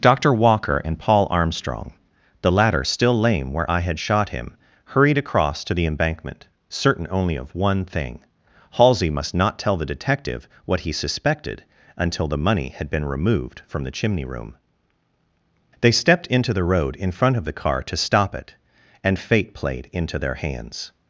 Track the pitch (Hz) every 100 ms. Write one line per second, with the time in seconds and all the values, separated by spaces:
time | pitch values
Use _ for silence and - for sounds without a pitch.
0 | 123 131 151 117 113 110 - 71 78 78
1 | - 104 95 87 82 82 - 57 - -
2 | _ _ _ _ 92 92 110 73 - -
3 | 120 120 113 87 65 73 82 87 87 80
4 | - 107 101 62 58 - _ _ _ 131
5 | 143 143 143 104 76 73 - 87 82 76
6 | 82 82 65 - - _ _ - 139 107
7 | 82 92 92 71 67 85 98 98 90 85
8 | 65 60 _ _ _ _ _ - 123 113
9 | 85 71 69 87 98 - 104 92 73 71
10 | - 139 - 60 - _ - 92 82 76
11 | 85 - 143 151 - 52 _ _ _ -
12 | 87 - 78 73 85 107 65 - 73 78
13 | 73 69 92 98 62 - _ - 65 -
14 | 110 95 64 62 57 - _ _ _ _
15 | _ _ _ _ _ _ _ _ 120 113
16 | - 175 - 127 123 95 87 92 69 67
17 | 95 87 127 123 76 - 82 65 - 85
18 | - 107 98 64 - _ _ _ _ _
19 | - 92 - 113 - - 71 64 - 92
20 | 80 71 67 64 76 64 57 - - _